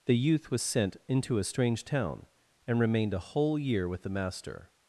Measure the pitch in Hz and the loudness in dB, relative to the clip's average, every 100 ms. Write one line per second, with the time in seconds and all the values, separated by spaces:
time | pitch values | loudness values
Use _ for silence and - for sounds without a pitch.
0 | - 120 139 156 - 120 - 127 98 - | 2 2 4 0 0 -4 0 0 0 -2
1 | - 131 - 113 95 - 120 113 - 143 | -2 -2 2 0 0 0 0 0 -2 -4
2 | 92 58 - _ _ _ - 120 117 113 | -2 -6 -14 _ _ _ -2 2 4 2
3 | 107 95 - 147 151 151 139 104 90 90 | 0 -2 -4 0 0 0 0 0 0 -4
4 | 98 98 92 - - - - _ | -4 -2 -4 -6 -12 -14 -18 _